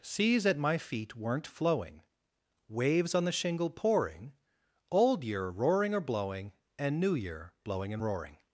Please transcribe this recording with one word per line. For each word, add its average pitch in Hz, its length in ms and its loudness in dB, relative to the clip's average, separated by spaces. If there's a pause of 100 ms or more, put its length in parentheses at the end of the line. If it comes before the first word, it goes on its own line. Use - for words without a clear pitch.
Seas 226 440 0
at 185 120 4
my 147 200 2
feet 110 380 -6
weren't 117 320 -2
flowing 117 560 -2 (640)
Waves 147 460 2
on 175 120 2
the 180 60 0
shingle 170 380 0
pouring, 139 640 0 (580)
Old 226 320 4
Year 101 260 -2
roaring 175 440 2
or 202 80 0
blowing 101 520 -4 (260)
And 143 200 0
New 185 160 2
Year 87 380 -6 (100)
blowing 98 300 -4
and 107 100 -4
roaring. 85 360 -4 (160)